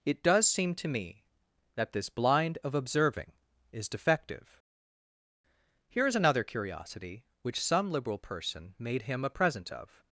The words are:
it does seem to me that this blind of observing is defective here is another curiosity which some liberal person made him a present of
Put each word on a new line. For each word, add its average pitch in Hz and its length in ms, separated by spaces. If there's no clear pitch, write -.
it 143 180
does 202 240
seem 180 280
to - 120
me 107 360
that - 180
this 101 160
blind 151 540
of 135 100
observing 147 580
is 110 160
defective - 760
here 254 180
is 247 80
another 151 280
curiosity 92 840
which - 180
some 190 320
liberal 120 260
person 85 600
made 120 240
him 131 200
a 139 60
present 131 420
of - 320